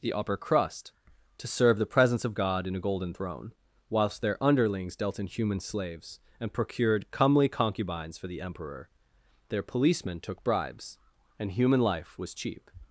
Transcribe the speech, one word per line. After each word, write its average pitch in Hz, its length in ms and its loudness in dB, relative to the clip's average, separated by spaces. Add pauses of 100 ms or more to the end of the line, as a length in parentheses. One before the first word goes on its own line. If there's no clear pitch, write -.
The 120 120 -2
upper 104 220 -2
crust - 580 0 (440)
to - 100 -10
serve 120 300 6
the 107 80 2
Presence 120 400 4
of 117 80 -2
God 95 320 0
in 92 100 -2
a 92 60 -4
golden 92 340 -2
throne 87 420 -8 (360)
whilst 107 320 0
their 104 220 0
underlings 107 520 2
dealt 101 240 -4
in 101 80 -4
human 104 320 -2
slaves 90 600 -8 (200)
and 113 140 -6
procured 110 560 0
comely 143 400 4
concubines 87 720 -4
for - 80 -10
the 87 140 -8
emperor; 78 500 -10 (580)
their 104 140 0
policemen 123 580 0
took - 220 -8
bribes 80 560 -2 (400)
and 101 140 -4
human 127 280 4
life 90 380 -2
was 92 160 -8
cheap. - 340 -10 (220)